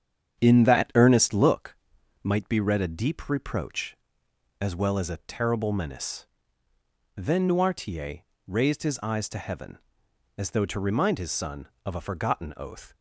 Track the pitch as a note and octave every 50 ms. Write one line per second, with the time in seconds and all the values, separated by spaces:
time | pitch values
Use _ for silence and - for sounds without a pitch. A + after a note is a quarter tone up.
0 | _ _ _ _ _ _ _ _ B2 A#2+ A#2+ B2 A#2 B2 B2 - - - - A#2+
1 | A#2+ B2+ B2+ A#2 - - - G2+ B2 D#3+ - - _ - - _ _ _ _ _
2 | _ _ _ _ - G2+ G2+ G#2+ G2 _ A#2 A2 G2+ G2+ G#2 G2+ F#2+ E2+ E2 E2+
3 | A2 C#3+ E3 - - - C#3+ C#3 _ - - G2+ D2+ - - - - - - _
4 | _ _ _ _ _ _ _ _ _ _ _ _ G2+ G2+ F2 E2+ G2+ G2 G2+ G2
5 | F2+ D#2+ E2+ - _ - - - A#2+ A#2 A#2 A2+ G#2+ G#2+ G#2 G2 E2+ C#2+ C2 -
6 | - - - - - _ _ _ _ _ _ _ _ _ _ _ _ _ _ _
7 | _ _ _ - F#2 A2 E3 F#3 F#3 F3+ F3 F3+ F#3 F#3+ F#3 - - - F2 D#2+
8 | C#2+ D2 D2+ - _ _ _ _ _ - F#2 A2 C3 D3 D3+ - - D#3 C3+ -
9 | - A2 A2 G#2+ G#2+ - - G#2 - - F#2 - - G1+ - - _ _ _ _
10 | _ _ _ _ _ _ _ - G2+ - - A2 G2+ F2+ - G#2+ G2 G2 G2+ B2+
11 | F3 G#3+ F#3 A2+ F2 D#2+ - - F2+ D2+ C#2+ D2 - - _ _ _ G2 F2 E2+
12 | - - G2 D#2 - A#2 C3 _ E2+ D2+ D2+ - C#2+ C2+ - - - - _ _